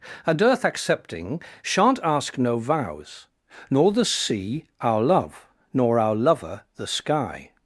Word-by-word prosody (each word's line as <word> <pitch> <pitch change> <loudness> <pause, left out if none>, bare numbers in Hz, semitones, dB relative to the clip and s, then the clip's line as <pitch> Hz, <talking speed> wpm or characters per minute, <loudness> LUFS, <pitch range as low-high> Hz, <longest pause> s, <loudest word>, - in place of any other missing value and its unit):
And 165 +1 +1
Earth 250 +3 +4
accepting - - -3 0.2
shan't 260 0 +3
ask 150 -5 -1
no 120 -2 +1
vows, 115 - -5 0.4
Nor 145 +9 +5
the 240 +2 +2
Sea 115 - -1 0.2
our 110 -2 +1
love, - - +1 0.3
nor 120 -2 +3
our 110 -1 +2
lover 145 +9 0
the - - -10
Sky. - - -3
135 Hz, 135 wpm, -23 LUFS, 115-165 Hz, 0.4 s, Nor